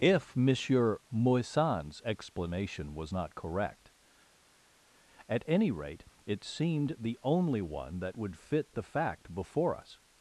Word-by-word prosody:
If 185 -1 +6
Monsieur 125 -3 +5
Moissan's 120 - +3
explanation 90 -6 -4
was 80 +3 -7
not 90 -2 -3
correct, - - -4 1.4
at 115 +2 0
any 180 +8 +5
rate 75 -2 -7 0.2
it 105 -1 -3
seemed 155 -2 0
the 115 +1 -3
only 150 - +3
one 75 0 -6
that 90 0 -5
would 100 -7 -5
fit 150 - -2
the - - -3
fact - - -3
before - - 0
us. - - -18
110 Hz, 130 wpm, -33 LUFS, 90-140 Hz, 1.4 s, If